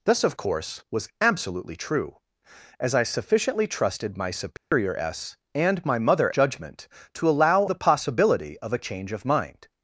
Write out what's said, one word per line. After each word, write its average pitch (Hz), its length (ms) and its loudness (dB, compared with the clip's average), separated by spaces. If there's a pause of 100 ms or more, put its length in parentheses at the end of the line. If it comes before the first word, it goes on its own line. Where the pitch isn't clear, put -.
This, 233 200 2
of 165 120 0
course, - 540 -6
was 110 200 -4 (120)
absolutely 90 540 -2
true, 98 400 -4 (640)
as 131 160 0
I 120 80 4
sufficiently 214 640 0
trusted 104 500 -2
my 92 140 -4
Superior 98 680 -2
s - 400 -8 (160)
and 175 320 -2
my 127 140 0
mother 135 340 2
judgment 127 600 -2 (260)
to 165 160 2
allow 160 360 4
the 185 120 -4
possibility 139 800 2
of 107 120 -6
a 120 80 -2
change 98 320 -8
of 110 140 -8
mind. 127 420 -2 (160)